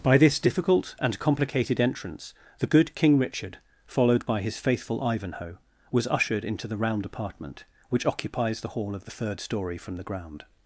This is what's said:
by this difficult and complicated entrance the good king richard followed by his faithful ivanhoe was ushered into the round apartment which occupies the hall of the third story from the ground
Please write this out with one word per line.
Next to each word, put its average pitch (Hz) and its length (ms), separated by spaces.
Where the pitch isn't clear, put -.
by 135 140
this 143 220
difficult 185 600
and - 200
complicated 139 600
entrance 120 540
the - 80
good 160 300
king 147 240
richard - 400
followed 120 400
by 110 160
his 101 160
faithful 120 460
ivanhoe 98 540
was 120 160
ushered 120 380
into 110 240
the 110 80
round 107 280
apartment - 600
which - 180
occupies 113 540
the 113 80
hall 101 260
of 95 100
the - 60
third 104 320
story 90 380
from 92 180
the 90 60
ground 80 420